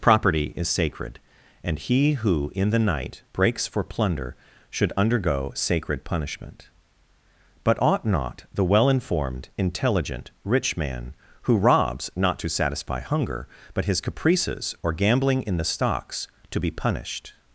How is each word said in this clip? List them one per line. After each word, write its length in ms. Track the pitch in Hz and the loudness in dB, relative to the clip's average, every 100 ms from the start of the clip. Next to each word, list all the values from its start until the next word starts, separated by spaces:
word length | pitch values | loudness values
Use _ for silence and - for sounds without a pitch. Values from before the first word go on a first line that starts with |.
Property 500 | - 110 101 78 73 | 6 4 4 2 -2
is 120 | - | -4
sacred, 540 | 85 - 80 - 57 - _ _ _ _ | -2 0 0 -2 -12 -12 _ _ _ _
and 160 | - 82 | -4 -4
he 360 | - 127 143 | 0 2 4
who, 400 | 143 110 80 71 | 2 2 2 0
in 160 | - 101 | 0 2
the 80 | 113 | 2
night, 460 | 110 73 - - _ | 2 0 -6 -12 _
breaks 340 | - 95 117 - | 0 0 0 -4
for 160 | 107 | -4
plunder 540 | 92 - 104 78 64 - _ - _ | -4 -2 0 0 -4 -10 _ -20 _
should 220 | - 98 - | -2 0 2
undergo 540 | 107 117 85 69 67 | 2 2 0 0 -2
sacred 500 | - - 87 - 71 | -4 0 0 0 -6
punishment. 640 | - 85 73 - - - - _ _ _ _ _ _ _ _ _ | -2 -4 -4 -8 -14 -16 -20 _ _ _ _ _ _ _ _ _
But 180 | 113 117 | 0 2
ought 220 | 131 190 | 2 2
not 400 | 110 85 62 - - | 2 0 0 -8 -8
the 100 | - | -2
well 260 | 90 104 135 | 4 6 6
informed, 580 | 131 - 82 69 64 - - | 2 0 0 0 -4 -8 -2
intelligent, 760 | 92 - 131 98 78 62 - _ | -2 0 0 0 0 -6 -10 _
rich 320 | 98 123 - - | -2 0 0 -4
man 380 | 71 62 60 - - - | -4 -4 -10 -14 -20 -8
who 120 | - 110 | 2 4
robs 540 | 110 151 71 64 - | 6 4 2 -4 -8
not 240 | - 95 - | 0 0 0
to 100 | 80 | -4
satisfy 500 | - 73 71 - 64 | 0 -2 -2 -6 -6
hunger, 480 | - 156 117 60 - - - | -2 -2 -2 -4 -8 -18 -8
but 140 | - 92 | -4 0
his 160 | 92 | 0
caprices 760 | - - 156 180 - 57 - - | -2 0 2 2 0 -4 -8 -4
or 100 | 85 | -4
gambling 520 | 82 101 127 135 131 | 0 2 4 2 0
in 120 | - 87 | 0 -2
the 80 | |
stocks 640 | 82 - 123 64 - - - _ - | -2 -2 -2 -2 -6 -12 -12 _ -6
to 100 | 95 | -2
be 100 | 80 | -2
punished? 680 | - 123 76 - - - - _ | -2 -2 -2 -6 -10 -12 -20 _